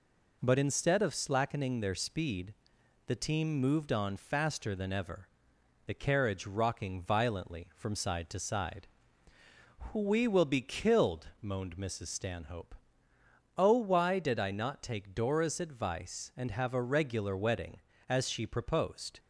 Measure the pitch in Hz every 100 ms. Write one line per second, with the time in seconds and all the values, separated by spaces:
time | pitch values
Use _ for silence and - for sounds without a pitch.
0 | _ _ _ _ 123 131 139 - 170 196
1 | 185 - - 131 139 147 131 123 101 90
2 | - - 160 92 95 - _ _ _ _
3 | - 127 - 156 156 151 131 156 147 117
4 | 101 98 - 143 156 - 110 95 95 95
5 | 90 85 - _ _ _ _ _ - 101
6 | - 139 123 92 104 98 113 - 101 92
7 | 87 107 120 98 - 82 87 - 110 107
8 | 98 85 82 98 - 107 85 82 - _
9 | _ _ - - - - - - - 220
10 | 202 220 240 190 151 135 - - 214 226
11 | 120 82 - - 104 95 92 85 95 -
12 | 92 - 95 87 76 85 - - _ _
13 | _ _ _ _ _ - 196 247 208 175
14 | 175 190 151 113 98 101 120 147 - 107
15 | 101 95 117 156 160 - 170 123 101 85
16 | 90 - - - 127 104 127 127 123 143
17 | 147 117 101 95 107 110 82 - _ _
18 | - 127 - - 110 120 - 160 98 -
19 | - -